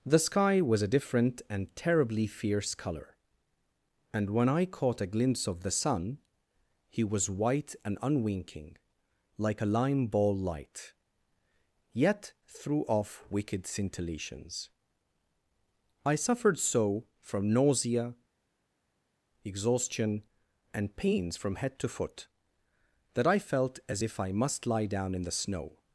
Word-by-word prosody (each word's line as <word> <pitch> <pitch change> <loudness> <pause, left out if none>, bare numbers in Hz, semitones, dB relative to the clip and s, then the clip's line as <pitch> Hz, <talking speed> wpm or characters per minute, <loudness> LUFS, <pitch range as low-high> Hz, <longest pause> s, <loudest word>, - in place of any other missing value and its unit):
The 155 +5 +7
sky 195 +3 +5
was 110 -11 +3
a 105 - +2
different 125 -2 +2
and 100 -2 -6
terribly 140 -11 +3
fierce 105 -1 -1
color; - - -9 0.9
and 105 -2 -1
when 120 +3 +4
I 170 +7 +3
caught 140 - -1
a 100 - -1
glimpse 120 +5 +1
of 90 -1 -4
the - - -3
sun, 110 +11 0 0.7
he 115 - -1
was 105 -2 +1
white 120 +9 0
and 100 -3 -4
unwinking 105 - -2 0.6
like 105 +1 -1
a 110 - -1
lime 125 +5 +2
ball 105 -1 +3
light, 90 -6 -6 1.0
yet 195 - +2
threw 150 -1 -2
off 105 -1 -1
wicked 100 -2 -4
scintillations. 90 -6 -6 1.4
I 145 +1 +4
suffered 210 - +3
so 110 -2 +3 0.2
from 100 +1 -2
nausea, 120 -2 +3 1.3
exhaustion, 110 +1 0 0.5
and 105 -1 -4
pains 90 - 0
from 100 0 -4
head 135 0 -5
to - - -1
foot, - - -7 0.9
that 120 - +2
I 195 +3 +6
felt 130 -9 -1
as 105 +2 -1
if 115 0 -4
I 95 -1 -2
must 125 +6 0
lie 110 -2 +2
down 95 -2 -3
in 90 - -4
the 85 - -2
snow. - - -5
110 Hz, 130 wpm, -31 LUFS, 100-135 Hz, 1.4 s, The